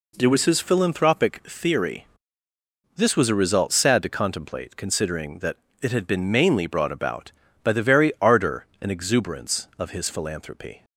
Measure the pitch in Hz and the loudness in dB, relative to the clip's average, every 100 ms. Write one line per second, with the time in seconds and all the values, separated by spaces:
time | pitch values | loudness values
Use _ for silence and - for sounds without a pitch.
0 | _ - 123 135 - 160 - 185 180 156 | _ 2 4 4 2 0 2 2 2 2
1 | 156 156 113 - - - 170 147 82 52 | 2 4 0 -2 -18 -6 -2 0 -2 -6
2 | _ _ _ _ _ _ _ _ _ - | _ _ _ _ _ _ _ _ _ -2
3 | 226 - 117 104 90 98 87 - 143 117 | 0 2 2 2 4 4 2 2 4 2
4 | 87 - 101 87 78 64 64 - 98 - | 0 -4 -4 -4 -10 -12 -12 -12 -6 -2
5 | 98 85 76 82 85 - _ _ 127 120 | -2 -4 -8 -6 -6 -6 _ _ -4 -4
6 | 90 92 92 113 185 117 82 82 73 69 | -2 -2 2 2 4 2 0 -2 -2 -4
7 | 67 58 - _ _ _ 117 110 113 139 | -6 -6 -14 _ _ _ -2 0 2 4
8 | 156 - 107 117 92 62 - _ 98 92 | 4 2 4 4 2 -6 -14 _ -8 -6
9 | 92 120 92 71 57 - - - 90 87 | 0 0 0 -10 -6 -8 -8 -10 -8 -6
10 | 80 - 78 76 - - - 52 _ | -8 -6 -8 -8 -12 -16 -16 -18 _